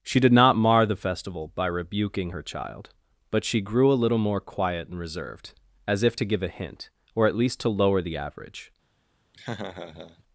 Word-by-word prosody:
She 130 - +2
did 130 -1 +6
not 125 +1 +8
mar 110 0 +5
the 105 -1 -2
festival 90 -3 -7
by 95 +2 -3
rebuking 90 +1 -4
her 90 - -9
child, - - -11 0.4
but 110 - 0
she 115 - 0
grew 120 +7 +3
a 130 -3 +2
little 115 0 +2
more 105 -2 0
quiet 90 -4 -4
and 90 - -11
reserved, 85 -2 -10 0.3
as 100 +2 -1
if 120 -1 +3
to - - -2
give 105 -2 -2
a - - -2
hint, 85 - -12 0.2
or 110 -1 +3
at 110 - +1
least 120 +1 0
to - - 0
lower 100 -3 +2
the 85 -2 -7
average. 75 0 -11
105 Hz, 185 wpm, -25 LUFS, 90-115 Hz, 0.4 s, not